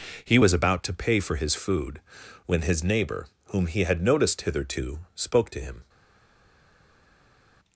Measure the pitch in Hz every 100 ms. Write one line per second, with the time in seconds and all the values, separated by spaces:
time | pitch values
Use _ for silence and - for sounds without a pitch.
0 | - - - 117 104 87 90 90 - 90
1 | - 110 - 73 78 - - 92 65 71
2 | _ - - - - 87 80 82 87 110
3 | 95 50 - _ - 101 87 80 87 85
4 | 98 151 113 - - 73 67 - 65 76
5 | - - - 123 113 - 65 58 - _
6 | _ _ _ _ _ _ _ _ _ _
7 | _ _ _ _ _ _ _